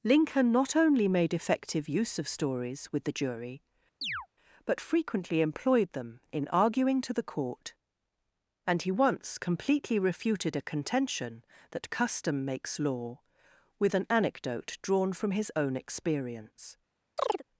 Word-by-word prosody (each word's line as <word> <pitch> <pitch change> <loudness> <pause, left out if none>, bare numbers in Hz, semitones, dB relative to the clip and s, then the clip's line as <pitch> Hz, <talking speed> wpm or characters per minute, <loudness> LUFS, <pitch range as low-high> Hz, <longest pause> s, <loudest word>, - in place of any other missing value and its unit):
Lincoln 270 0 +5
not 265 +4 +3
only 295 -10 +6
made 180 -3 +3
effective 165 -2 -1
use 195 +11 0
of 160 -4 -4
stories 130 -2 -3
with 145 - -1
the 150 - -2
jury, 125 -1 -5 1.0
but - - 0
frequently 210 - 0
employed 205 - +3
them 120 -3 -9
in 145 -2 -3
arguing 260 +8 +4
to 250 - -4
the 235 - -1
court, 135 -10 -6 0.9
and 175 -2 +1
he 185 - -1
once 270 +5 +2
completely 230 - 0
refuted 185 -2 0
a 145 - -1
contention 145 - -2 0.3
that - - -8
custom 165 - 0
makes 130 +2 -2
law 125 -3 -3 0.6
with 200 -1 +3
an 190 0 +1
anecdote 165 - -1
drawn 190 0 +2
from 200 +2 -2
his 210 +2 -1
own 140 -4 +1
experience. 130 -5 -4
175 Hz, 135 wpm, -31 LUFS, 140-230 Hz, 1.0 s, only